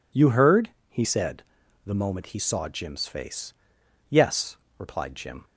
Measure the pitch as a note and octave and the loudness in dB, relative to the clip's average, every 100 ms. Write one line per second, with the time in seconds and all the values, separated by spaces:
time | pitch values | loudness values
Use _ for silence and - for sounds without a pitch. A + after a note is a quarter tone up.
0 | _ C3 D3 A#2 C#3 G3+ A3+ _ _ - | _ 4 4 6 6 6 2 _ _ -4
1 | A2+ - E2 - _ _ _ _ G2 G2+ | -2 0 -2 -6 _ _ _ _ -6 -2
2 | G2 F#2 - G#2 - G2+ D#2 - D#2+ C#2 | -2 -4 -8 -8 -4 -4 -6 -8 -10 -10
3 | - D2 C2 - - _ _ _ _ _ | -10 -10 -10 -12 -14 _ _ _ _ _
4 | _ D3 C3+ - - - _ _ - - | _ 4 4 0 -8 -14 _ _ -10 -8
5 | C#2 B1+ C2 C2 - | -8 -12 -14 -14 -16